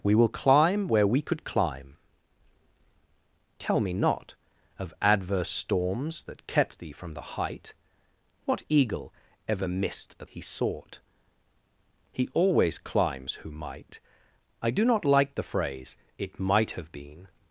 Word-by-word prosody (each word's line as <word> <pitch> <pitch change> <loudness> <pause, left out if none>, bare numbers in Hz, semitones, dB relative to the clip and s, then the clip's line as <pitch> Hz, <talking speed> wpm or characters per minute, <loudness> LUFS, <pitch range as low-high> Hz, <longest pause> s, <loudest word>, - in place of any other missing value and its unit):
We 100 +1 +4
will 115 +1 +6
climb 160 - +4
where 105 -8 +5
we 120 +8 +3
could 155 +1 -4
climb. 70 -5 -2 1.6
Tell - - +1
me 95 -4 -1
not 90 - 0 0.4
Of 90 -4 -7
adverse 100 -3 +3
storms 120 - 0
that - - -15
kept - - +1
thee 80 -3 -11
from 85 +3 -11
the 75 -2 -9
height. - - -6 0.7
What - - -1
eagle 140 -8 +1 0.3
ever 95 -3 -1
missed 95 +2 -4
the - - -13
he - - -12
sought? - - -2 1.1
He 125 0 -2
always 170 - +4
climbs 65 0 -1
who 80 - -12
might. 75 -1 -10 0.6
I 115 - +2
do 210 - +2
not 225 -6 +3
like 140 0 +4
the - - -3
phrase, 65 -1 -3 0.2
"It - - -7
might 100 +3 +3
have 85 -2 -10
been!" 75 +6 -14
100 Hz, 140 wpm, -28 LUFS, 85-140 Hz, 1.6 s, will